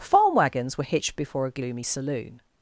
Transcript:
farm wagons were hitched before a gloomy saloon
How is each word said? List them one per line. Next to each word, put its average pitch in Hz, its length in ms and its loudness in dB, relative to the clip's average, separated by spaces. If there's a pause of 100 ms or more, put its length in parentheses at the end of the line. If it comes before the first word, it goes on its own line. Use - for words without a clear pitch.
farm 392 320 4
wagons 131 460 2
were 147 40 -4
hitched - 360 -2
before 139 280 -4
a 127 60 -6
gloomy 123 320 -6
saloon 120 580 -6 (220)